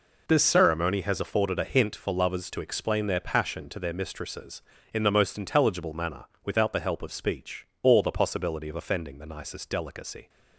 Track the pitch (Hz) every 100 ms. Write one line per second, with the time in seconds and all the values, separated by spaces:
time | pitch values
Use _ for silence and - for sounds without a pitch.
0 | _ _ - 160 - - 180 80 87 98
1 | 95 92 - 107 98 87 82 135 104 -
2 | - 92 90 92 90 - 80 - - 107
3 | 104 90 - 120 104 - - 98 90 87
4 | 92 - 90 - - - _ - _ 110
5 | 107 101 101 - 95 151 123 90 80 78
6 | 85 76 - _ - 110 110 90 92 85
7 | 80 - 107 73 - - - _ 127 117
8 | 85 - 98 90 85 78 78 78 - 92
9 | 78 69 76 76 - - - 92 78 -
10 | - - - _ _